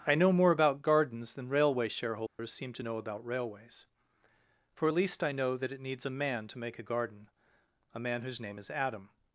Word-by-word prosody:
I 145 - +6
know 185 +4 +7
more 180 0 +7
about 155 -4 +5
gardens 135 -7 +3
than 130 -2 -8
railway 140 -3 +4
shareholders 115 +1 -4
seem 130 -2 -5
to 125 - -8
know 115 -2 -4
about 110 0 -7
railways: 120 -2 -6 0.9
for 155 - +1
at 155 - +5
least 180 +2 +1
I 145 - +1
know 130 -2 0
that 130 +1 -3
it 135 - -9
needs 130 0 -6
a - - -1
man 130 -5 -2
to 125 - -11
make 120 -1 -7
a 115 - -11
garden; 110 -3 -4 0.6
a - - -6
man 120 0 -2
whose 125 -1 -7
name 100 -2 -9
is 100 - -5
Adam. 110 -7 -3
125 Hz, 210 wpm, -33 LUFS, 115-140 Hz, 0.9 s, know